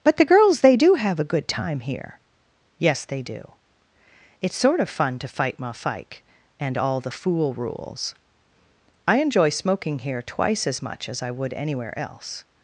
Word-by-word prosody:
"But 305 +1 +5
the 330 - +7
girls 375 +2 +7
they 265 -1 +9
do 355 +8 +7
have 200 - -1
a 150 - 0
good 155 -1 -2
time 145 -5 -3
here?" 130 +1 -9 0.6
"Yes, 155 -6 +1
they 135 -1 -7
do. - - -12 0.9
It's 185 -1 -3
sort 275 +7 +4
of - - 0
fun 135 -5 -2
to 135 - -9
fight 125 - -3
Ma 125 -2 -7
Fike - - -8 0.3
and 135 -3 -4
all 130 0 0
the 130 - -8
fool 155 -2 -2
rules. 120 -2 -7 0.9
I 230 +9 +5
enjoy 195 - +3
smoking 155 -2 -2
here 130 -1 -6
twice 215 - -1
as 135 - -2
much - - -8
as 125 - -6
I 125 - -5
would 130 +1 -6
anywhere 135 -6 -6
else. - - -9
150 Hz, 180 wpm, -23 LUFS, 130-205 Hz, 0.9 s, they